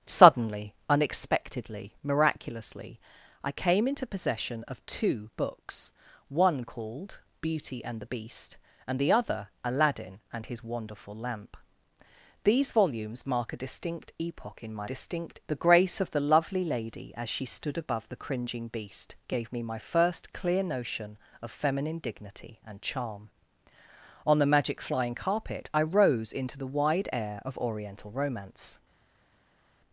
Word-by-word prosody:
Suddenly, 105 -3 +8 0.2
unexpectedly, 115 -7 +2
miraculously, 140 -6 -1 0.4
I 140 - -2
came 185 - +2
into 270 -1 -2
possession 120 - -1
of - - -12
two 105 0 -1
books, - - -1 0.3
one 155 -3 +2
called 120 - -10 0.2
Beauty 155 -6 -4
and 115 - -7
The - - -12
Beast, 115 -2 -3 0.3
and 130 0 -2
the 140 +2 +2
other 110 - +1
Aladdin 125 -7 0
and 115 -1 -8
His 120 -2 -8
Wonderful 110 -3 -9
Lamp. 115 -2 -8 0.9
These 260 +7 +4
volumes 120 - +1
mark 120 -3 -2
a - - -7
distinct 155 +6 +3
epoch 165 -11 -9
in 110 -1 -9
my 105 -1 -7
distinct. 150 - +3
The 150 - -3
grace 175 +5 +8
of 190 - -1
the 145 - -1
lovely 165 +5 +3
Lady 115 -7 -6
as 120 -1 -5
she 130 - -2
stood 145 +4 +3
above 115 -9 -4
the - - -9
cringing 120 -3 -5
Beast 110 -4 -1
gave 120 -2 -4
me 120 -1 -5
my 115 -1 -6
first 170 +7 0
clear 185 +1 0
notion 115 - -5 0.2
of 115 - -9
feminine 145 +5 -2
dignity 105 -4 -10
and 105 -2 -15
charm. 110 -5 -5 1.0
On 150 0 +5
the 145 - +4
magic 145 -2 +2
Flying 120 -1 -2
Carpet 200 - -4
I 155 0 +3
rose 155 - +4
into 130 0 -5
the 135 - -7
wide 150 +7 0
air 105 -3 -4
of 130 - -7
Oriental 105 -3 -6
romance. 125 -6 -4
130 Hz, 140 wpm, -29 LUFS, 110-155 Hz, 1.0 s, Suddenly